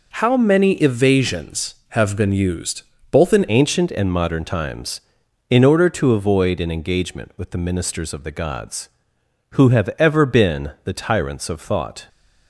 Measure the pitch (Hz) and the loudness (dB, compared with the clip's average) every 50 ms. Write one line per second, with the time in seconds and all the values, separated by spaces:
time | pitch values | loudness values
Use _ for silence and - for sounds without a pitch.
0 | _ _ - - 220 233 262 254 233 208 196 196 196 196 185 - 151 139 123 117 | _ _ -6 -4 -2 0 2 2 4 4 4 4 4 2 2 2 0 0 2 2
1 | 135 131 135 135 127 104 92 85 71 - - - - - - _ _ _ - 117 | 2 2 2 2 0 -2 -4 -8 -10 -10 -10 -10 -10 -10 -14 _ _ _ -2 0
2 | 107 101 101 104 107 98 98 98 98 92 85 82 - - - - _ _ _ _ | 0 0 0 -2 0 0 0 0 0 -2 -2 -6 -8 -10 -10 -12 _ _ _ _
3 | _ _ - 127 196 190 226 202 196 - 107 127 147 143 - 196 180 170 - - | _ _ 4 4 4 6 4 2 2 2 2 2 2 2 0 -2 -2 -2 -2 -2
4 | 101 92 90 87 85 85 82 80 80 - - 82 78 69 58 60 - - - - | -2 0 0 0 -2 -2 -4 -6 -6 -6 -6 -6 -6 -6 -8 -10 -12 -12 -14 -14
5 | _ _ _ _ _ _ _ _ _ _ 123 123 123 139 156 165 180 175 - - | _ _ _ _ _ _ _ _ _ _ 4 6 6 6 6 4 2 0 0 0
6 | 156 131 117 104 98 104 101 95 92 92 90 82 87 85 82 80 78 90 90 92 | 2 2 2 2 2 2 2 2 2 0 0 -2 -4 -4 -6 -6 -4 -4 -2 -2
7 | 87 - - 65 55 - _ - 90 _ - 90 87 90 90 90 85 - - 87 | -4 -4 -8 -14 -16 -16 _ -14 -12 _ -8 -6 -4 -4 -4 -4 -6 -6 -8 -8
8 | 82 76 - 73 67 80 73 - 82 76 67 58 53 53 - - - _ _ _ | -10 -8 -10 -12 -12 -12 -10 -8 -8 -8 -8 -10 -12 -12 -14 -14 -14 _ _ _
9 | _ _ _ _ _ _ _ _ _ _ - - 139 123 127 117 95 - - - | _ _ _ _ _ _ _ _ _ _ 2 4 4 6 6 4 0 0 -2 0
10 | 156 160 147 156 151 131 117 120 104 87 76 69 71 73 - _ _ 95 90 - | 0 2 4 2 0 2 4 2 2 2 0 -4 -6 -10 -12 _ _ -10 -10 -8
11 | - - 117 101 73 69 71 65 - - 85 78 - - 110 90 65 53 - - | -4 -2 -2 -2 -2 -4 -8 -10 -10 -10 -10 -12 -6 -4 -4 -4 -4 -6 -12 -18
12 | - _ _ _ _ _ _ _ _ | -20 _ _ _ _ _ _ _ _